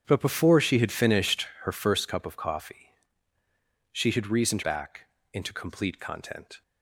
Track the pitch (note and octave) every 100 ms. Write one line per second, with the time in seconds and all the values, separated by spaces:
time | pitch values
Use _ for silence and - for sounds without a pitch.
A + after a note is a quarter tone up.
0 | - C#3+ C#3 - D#3+ D#3+ - B2+ A#2 -
1 | A#2 G#2 F#2+ - - - - - G#2 G2
2 | - F2+ F2 - E2+ D#2 - - _ _
3 | _ _ _ _ _ _ _ _ _ -
4 | A#2+ A#2+ G2+ A#2 A2+ G#2+ D#2+ D2+ C#2+ -
5 | _ _ _ G2+ F2+ - F2+ - G2 -
6 | - D#2 - - - - _ _